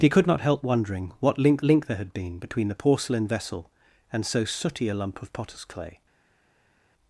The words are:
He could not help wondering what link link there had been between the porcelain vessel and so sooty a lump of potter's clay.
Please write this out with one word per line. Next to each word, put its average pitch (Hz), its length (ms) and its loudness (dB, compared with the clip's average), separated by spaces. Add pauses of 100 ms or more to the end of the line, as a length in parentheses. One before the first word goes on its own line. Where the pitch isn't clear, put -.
He 151 80 6
could 180 160 6
not 165 160 2
help 147 220 0
wondering 101 560 -2
what 131 180 2
link 143 260 4
link 151 240 4
there 110 120 -4
had 98 160 -10
been 90 240 -6
between 104 320 -4
the 101 60 -6
porcelain 123 520 2
vessel 98 420 -6 (400)
and 110 160 -4
so 113 200 0
sooty - 420 -4
a 101 60 -2
lump 98 280 -6
of - 120 -16
potter's - 320 -12
clay. 85 340 -14 (1120)